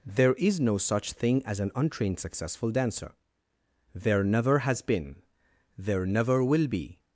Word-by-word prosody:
There 130 Hz, +5 st, +4 dB
is 190 Hz, +3 st, +1 dB
no 110 Hz, -7 st, +2 dB
such 105 Hz, +2 st, -1 dB
thing 125 Hz, +3 st, +1 dB
as 105 Hz, -1 st, -5 dB
an 100 Hz, 0 st, -2 dB
untrained 120 Hz, -, -1 dB
successful 115 Hz, -, -5 dB
dancer; 125 Hz, -4 st, -2 dB, 0.8 s
there 100 Hz, +1 st, +1 dB
never 115 Hz, +8 st, +3 dB
has 130 Hz, -2 st, -1 dB
been; 75 Hz, -, -3 dB, 0.6 s
there 95 Hz, -1 st, -2 dB
never 115 Hz, +6 st, +2 dB
will 155 Hz, +5 st, +3 dB
be. 95 Hz, -, -6 dB
115 Hz, 150 wpm, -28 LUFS, 100-130 Hz, 0.8 s, There